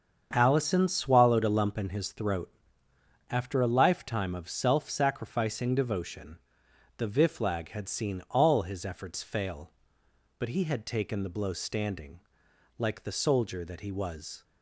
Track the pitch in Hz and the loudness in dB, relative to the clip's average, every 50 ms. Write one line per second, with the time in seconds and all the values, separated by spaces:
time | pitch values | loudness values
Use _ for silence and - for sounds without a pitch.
0 | _ _ _ _ _ _ - 123 120 127 143 151 - - - 185 185 180 - - | _ _ _ _ _ _ 2 4 6 6 6 4 2 2 2 2 2 2 0 -4
1 | - - 131 123 123 120 117 113 107 107 104 107 104 104 - 110 98 92 95 104 | 2 6 8 8 8 8 6 4 4 4 2 2 2 0 -2 -4 -6 -4 -4 -4
2 | 95 - - - 107 104 98 90 - - _ _ _ _ _ _ _ _ _ _ | -6 -6 -8 -4 -2 -2 -2 -2 -4 -8 _ _ _ _ _ _ _ _ _ _
3 | _ _ _ _ _ _ 123 127 127 - - 131 123 117 120 127 139 175 180 - | _ _ _ _ _ _ -4 -4 -4 0 0 0 2 2 4 6 6 4 4 0
4 | - - 120 110 98 90 90 90 82 - - - - 127 135 151 - - - - | -4 -4 -4 -2 -2 -2 -4 -6 -8 -10 -8 -2 2 2 2 2 0 -6 -2 0
5 | 143 139 139 - 113 - - 123 110 110 - - 123 123 127 135 131 120 110 90 | 0 0 0 -4 -12 -6 -2 -2 -2 -2 -4 -4 -2 0 0 0 0 0 -2 -4
6 | - - - - - 78 80 - _ _ _ _ _ _ _ _ _ _ _ - | -4 -6 -10 -14 -16 -18 -18 -20 _ _ _ _ _ _ _ _ _ _ _ -6
7 | 120 104 104 127 160 160 - - 113 98 85 85 85 - - 107 98 - - - | -6 -2 2 2 2 2 2 -2 -2 -2 -2 -2 -6 -8 -8 -8 -8 -6 -6 -4
8 | 113 101 95 92 - _ - 127 151 165 151 113 85 90 101 85 - 98 90 - | -4 -4 -4 -6 -8 _ 2 4 4 6 4 2 0 -2 -8 -6 -6 -8 -8 -8
9 | 98 87 - - - - - 107 98 95 85 73 85 - _ _ _ _ _ _ | -10 -10 -10 -12 -12 -6 -6 -4 -4 -4 -6 -10 -14 -18 _ _ _ _ _ _
10 | _ _ _ _ _ _ _ _ 123 117 127 185 180 151 151 110 107 - - 110 | _ _ _ _ _ _ _ _ -8 -4 -2 -2 -2 -2 -2 -4 -4 -4 -4 -4
11 | 101 - 113 101 95 95 87 104 101 95 87 - - - - 110 104 104 98 85 | -2 -2 -4 -4 -4 -4 -4 -4 -4 -2 -4 -6 -6 -6 -4 -2 -2 -2 -4 -6
12 | 76 71 - - _ _ _ _ _ _ _ _ _ _ _ - 117 110 107 - | -10 -14 -16 -20 _ _ _ _ _ _ _ _ _ _ _ -2 -2 -2 -2 -4
13 | _ 104 - - - 156 139 127 113 92 - 90 85 80 90 85 - 101 95 98 | _ -8 -6 -2 2 2 2 2 2 -2 -4 -8 -8 -8 -10 -8 -8 -6 -4 -4
14 | 95 87 82 78 73 - - - _ _ _ _ | -4 -4 -6 -10 -12 -14 -16 -18 _ _ _ _